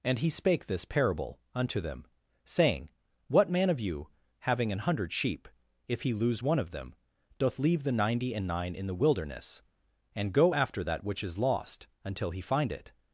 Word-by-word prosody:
And 130 0 +1
he 165 - +2
spake 175 +1 +3
this 90 -3 -1
parable - - 0
unto 125 -4 -1
them, 70 -7 -8 0.4
saying, - - +3 0.4
What 205 - +6
man 180 +1 +3
of 165 -7 +2
you, 80 -8 -5 0.3
having 120 -3 +1
an 95 - -3
hundred 110 - -1
sheep, - - -1 0.4
if 120 -1 -3
he 125 - 0
lose 115 +2 0
one 155 +5 +3
of 85 - -4
them, 65 -1 -10 0.4
doth 130 -1 0
leave 155 +1 +2
the 140 - 0
ninety 120 +2 +1
and 105 -3 -3
nine 90 0 -3
in 95 0 -6
the 95 - -3
wilderness, 90 - +1 0.5
and 100 -1 -3
go 175 - +6
after 130 - +1
that 85 0 -3
which 100 0 -4
is 90 -4 -6
lost, - - 0 0.2
until 95 -3 -3
he 95 +2 -7
find 135 +7 0
it? - - -10
115 Hz, 190 wpm, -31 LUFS, 90-135 Hz, 0.5 s, What